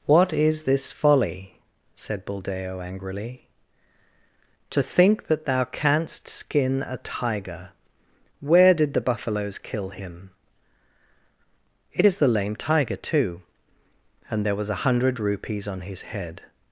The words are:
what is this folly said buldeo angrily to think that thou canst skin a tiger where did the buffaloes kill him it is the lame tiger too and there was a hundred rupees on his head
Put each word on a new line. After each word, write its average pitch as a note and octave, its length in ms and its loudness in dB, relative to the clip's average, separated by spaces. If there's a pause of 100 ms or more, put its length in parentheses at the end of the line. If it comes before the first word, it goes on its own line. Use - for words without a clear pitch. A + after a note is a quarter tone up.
what F3 280 4
is D#3 300 2
this C3+ 280 2
folly G2 680 2 (360)
said G2 300 -6
buldeo F#2+ 560 -4
angrily F#2+ 640 -8 (1300)
to C#3+ 100 2
think G3 460 4
that D3+ 180 0
thou C3 200 0
canst D3+ 600 -2
skin C3+ 540 -2
a B2+ 160 -6
tiger F#2+ 720 -6 (720)
where F3+ 340 6
did D3+ 200 2
the C3 80 2
buffaloes G#2 580 -2
kill G2 300 -6
him F#2 420 -12 (1600)
it F3 140 4
is G3 140 4
the C#3+ 100 4
lame G#2 260 0
tiger C#3+ 420 0
too F#2 460 -2 (880)
and G#2+ 160 0
there G2+ 80 2
was G#2 160 -2
a F#2+ 160 -4
hundred B2+ 320 2
rupees G#2 480 -2
on F#2+ 140 -6
his F#2 220 -8
head F#2 400 -8 (300)